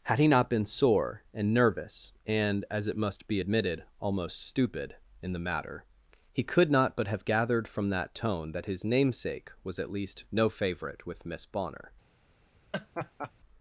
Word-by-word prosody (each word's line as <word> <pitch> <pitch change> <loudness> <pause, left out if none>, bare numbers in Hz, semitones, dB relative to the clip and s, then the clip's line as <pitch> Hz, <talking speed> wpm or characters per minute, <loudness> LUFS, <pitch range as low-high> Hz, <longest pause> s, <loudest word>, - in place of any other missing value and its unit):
Had - - +2
he 150 - +8
not 125 -4 +7
been 110 -3 +2
sore 105 - +3
and 105 0 +1
nervous, 120 -5 +2
and, 105 -2 +1
as 105 0 -2
it 110 - -2
must 105 -2 -3
be 105 -3 0
admitted, 100 +4 +1 0.2
almost 95 -4 -2
stupid 125 -5 -1 0.3
in 90 +1 -5
the 90 - -4
matter, 85 -2 -4 0.5
he - - -1
could 175 -3 +5
not 130 -2 +5
but 115 -5 -1
have 105 -3 -4
gathered 115 +1 +2
from 100 -1 -2
that 90 -2 -2
tone 85 -9 -3
that 90 - -6
his 95 -1 -5
namesake 125 +2 +1
was - - -7
at - - -5
least 100 -1 -6
no 110 +2 +4
favourite 90 -5 -4
with - - -11
Miss - - -7
Bonner. - - -7
105 Hz, 170 wpm, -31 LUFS, 95-115 Hz, 0.5 s, he